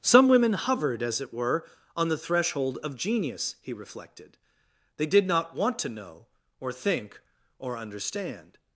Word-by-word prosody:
Some 255 +2 +9
women 245 -3 +6
hovered, 200 - 0
as 120 +2 -1
it 135 - -9
were, 120 +7 -1 0.3
on 165 0 +1
the 160 - +1
threshold 160 -5 0
of 150 -3 -5
genius, 190 - -2
he - - -8
reflected. - - -15 0.6
They 150 - 0
did 195 +4 +5
not 165 -2 +1
want 250 - 0
to - - -1
know, 100 -7 -13 0.3
or 130 -1 -4
think, 125 - -3 0.4
or 125 -2 -6
understand. 105 -3 -7
150 Hz, 160 wpm, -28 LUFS, 120-195 Hz, 0.6 s, Some